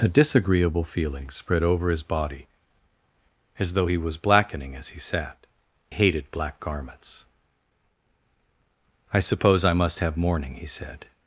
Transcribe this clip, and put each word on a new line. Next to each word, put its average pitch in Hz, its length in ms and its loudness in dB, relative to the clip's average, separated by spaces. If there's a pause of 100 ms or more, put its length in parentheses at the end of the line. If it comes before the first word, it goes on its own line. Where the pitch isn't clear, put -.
A 110 40 2
disagreeable 87 760 4
feeling 69 460 -6
spread - 320 -2
over 87 300 0
his 82 100 -2
body 76 460 -6 (1120)
as 90 140 -2
though 92 120 2
he 87 120 0
was 80 200 -4
blackening 85 580 0
as 67 140 -14
he - 100 -16
sat. - 460 -8 (440)
Hated 80 420 0
black 78 300 -8
garments. - 640 -10 (1900)
"I 104 60 4
suppose 98 460 4
I 87 80 4
must 87 260 2
have 80 180 0
mourning," 80 380 -2
he - 120 -12
said. - 400 -12 (200)